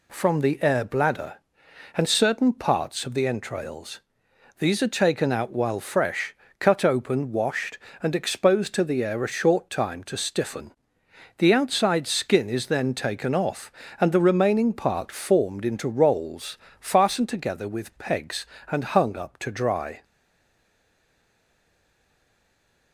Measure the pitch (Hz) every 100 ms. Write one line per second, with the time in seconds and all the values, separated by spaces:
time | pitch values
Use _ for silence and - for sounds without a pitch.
0 | _ - 185 160 139 156 151 127 107 131
1 | 151 131 - - _ _ _ - - -
2 | 165 - 220 226 254 233 - 101 80 -
3 | 127 127 131 117 - - 78 78 - -
4 | _ _ _ _ _ _ 160 202 240 -
5 | 180 156 143 117 120 120 120 107 - 185
6 | 104 - - _ _ _ 196 196 170 127
7 | - 131 139 110 117 - - - - -
8 | 165 165 - - 185 202 202 - 160 135
9 | 107 113 120 - 165 170 - - 104 85
10 | - - - - - - - _ _ _
11 | _ - - - 170 233 277 - 208 170
12 | 139 - - 190 104 123 - 147 131 127
13 | 120 104 127 156 170 - - - - -
14 | 175 180 175 180 196 214 233 220 127 90
15 | - - - 190 98 98 113 113 127 113
16 | 156 95 82 85 - - - _ - 185
17 | 196 - 233 202 120 92 104 113 107 _
18 | - 113 80 - - - - 151 131 196
19 | 120 92 85 _ - 104 120 92 73 80
20 | _ _ _ _ _ _ _ _ _ _
21 | _ _ _ _ _ _ _ _ _ _
22 | _ _ _ _ _ _ _ _ _